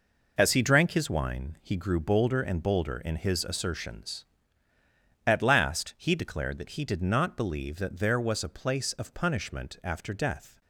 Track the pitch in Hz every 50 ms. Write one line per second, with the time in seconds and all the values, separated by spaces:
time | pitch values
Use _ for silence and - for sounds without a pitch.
0 | _ _ _ _ _ _ _ - 101 - - 131 113 131 135 143 170 - - 170
1 | 151 - 92 76 67 64 62 64 65 71 78 - _ - 104 87 82 98 90 85
2 | 76 101 104 107 120 120 127 131 131 - 95 82 82 101 101 92 80 69 62 62
3 | - 82 80 80 - 98 92 85 - - 87 - - 92 80 - - 65 55 53
4 | - - - - - _ _ _ _ _ _ _ _ _ _ _ _ _ _ _
5 | _ _ _ _ _ 120 110 - 104 123 139 120 78 69 80 - - - - _
6 | - 151 185 165 - - - 78 67 65 71 71 - - - - 147 - 107 80
7 | 90 90 107 127 170 - - - 117 92 76 71 67 69 76 82 92 - - 90
8 | 104 107 120 123 120 113 107 - - 90 _ - - 131 131 135 127 - - -
9 | - - _ - - 175 151 113 - - - 67 64 - - - - 87 82 -
10 | - - 101 104 151 135 78 71 - - - _ _